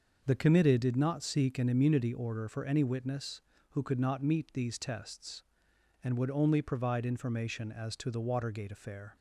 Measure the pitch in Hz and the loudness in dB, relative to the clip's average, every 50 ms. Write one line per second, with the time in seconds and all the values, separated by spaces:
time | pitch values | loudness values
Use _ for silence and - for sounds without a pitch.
0 | _ _ _ _ _ 135 131 - - 156 160 180 170 147 127 120 120 127 117 127 | _ _ _ _ _ 0 0 4 6 6 8 8 8 6 6 6 4 2 2 2
1 | 143 165 170 147 - - - 151 135 131 - - 123 123 123 127 135 151 156 139 | 2 0 0 -4 -8 -2 0 0 0 0 0 0 0 2 4 4 6 6 4 4
2 | 117 117 120 - 120 117 110 110 110 107 - 139 131 139 143 151 143 120 127 131 | 2 0 -4 -4 -6 -4 -4 -6 -6 -6 -6 -8 -4 0 2 2 2 2 0 -4
3 | 123 127 139 139 - - - - _ _ _ _ _ _ _ 147 127 - 139 123 | -4 -6 -8 -8 -10 -12 -14 -16 _ _ _ _ _ _ _ -6 -2 -2 0 0
4 | 127 131 135 131 139 143 160 160 143 - - 135 123 117 110 - - - 117 104 | 0 0 -2 0 0 0 0 0 -2 -6 -6 -4 -4 -4 -6 -8 -8 -8 -8 -8
5 | 107 - - - - - - - _ _ _ _ _ _ _ _ _ _ _ _ | -10 -14 -16 -16 -16 -16 -16 -16 _ _ _ _ _ _ _ _ _ _ _ _
6 | - 127 123 120 127 127 135 143 151 151 156 151 143 - 139 120 123 123 123 120 | -4 -4 -2 0 -2 -2 2 2 4 4 4 2 0 -2 -4 -2 -2 -2 -2 -2
7 | 117 123 123 - - 127 117 113 113 113 - - 117 107 110 113 113 113 - - | -2 -2 -4 -4 -4 -4 -4 -2 -4 -4 -6 -8 -8 -10 -8 -8 -10 -10 -10 -6
8 | - 131 113 117 113 120 123 123 117 117 104 113 104 98 101 - - 113 101 101 | -8 -6 -4 -4 -2 -2 -2 -2 -2 -4 -6 -6 -10 -10 -12 -12 -12 -14 -12 -12
9 | 101 104 - _ | -14 -18 -20 _